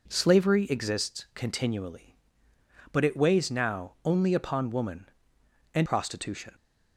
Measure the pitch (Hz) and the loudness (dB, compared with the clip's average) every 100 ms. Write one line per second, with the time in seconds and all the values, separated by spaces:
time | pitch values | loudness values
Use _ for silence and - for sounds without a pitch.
0 | - - 170 190 190 196 202 127 107 104 | -6 0 6 6 6 2 0 -4 -2 -2
1 | - - - - 120 - 123 107 92 82 | -4 -8 -18 -8 -6 -2 -2 -2 -6 -12
2 | - _ _ _ _ _ _ - - - | -20 _ _ _ _ _ _ -20 -4 0
3 | 147 135 151 190 - 123 120 98 90 _ | 0 2 4 4 2 -2 -2 -2 -10 _
4 | 156 185 185 180 - 135 127 120 110 87 | 0 2 2 0 -2 -4 -2 -2 -4 -8
5 | 104 _ _ _ _ _ _ 160 160 113 | -16 _ _ _ _ _ _ -2 0 -2
6 | - 92 - 98 - _ _ _ _ | -4 -10 -10 -10 -12 _ _ _ _